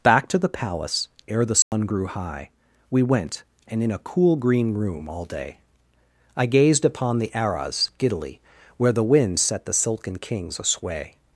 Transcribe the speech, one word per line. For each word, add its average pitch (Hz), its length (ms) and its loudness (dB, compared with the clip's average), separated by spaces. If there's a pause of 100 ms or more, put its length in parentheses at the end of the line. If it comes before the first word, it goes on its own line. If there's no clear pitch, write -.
Back 120 260 4
to 190 100 0
the - 100 0
palace, 85 600 -6 (180)
ere 113 180 0
the 113 80 -4
sun 107 280 2
grew 101 260 -2
high, 80 420 -8 (400)
We 127 140 2
went, 123 400 0 (240)
and 113 160 -2
in 113 80 0
a 95 80 -4
cool 175 360 2
green 120 380 2
room 92 340 -4
all 85 180 -8
day 69 340 -10 (760)
I 127 120 0
gazed 143 380 4
upon 120 340 0
the 110 160 -4
arras 90 640 -2
giddily, 80 420 -2 (360)
Where 123 160 4
the 113 100 2
wind 110 360 4
set - 280 -2
the 87 60 -4
silken 110 440 -4
kings 90 420 -8
a - 40 -12
sway. - 540 -6 (180)